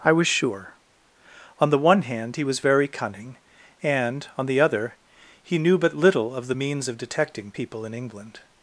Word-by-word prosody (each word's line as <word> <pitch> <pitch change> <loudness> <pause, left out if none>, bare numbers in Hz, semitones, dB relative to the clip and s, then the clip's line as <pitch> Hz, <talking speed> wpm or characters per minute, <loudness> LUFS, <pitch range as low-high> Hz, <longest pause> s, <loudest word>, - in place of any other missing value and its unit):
I 160 - +6
was 170 +1 +4
sure. 95 -9 0 0.8
On 150 - +4
the 145 - +5
one 175 +7 +6
hand, 120 -2 -7
he 150 - -3
was 135 -2 -1
very 140 +1 +4
cunning, 120 -1 -9 0.5
and, 140 -2 -1
on 135 0 -3
the 135 0 +1
other, 155 +2 +2 0.5
he 170 - -2
knew 175 +4 +4
but 170 -2 +1
little 150 -8 +3
of 125 -1 -8
the 130 - -2
means 140 +1 -3
of 120 -3 -7
detecting 120 -4 -5
people 110 0 -9
in 110 - -11
England. 110 -3 -13
135 Hz, 190 wpm, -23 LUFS, 115-150 Hz, 0.8 s, I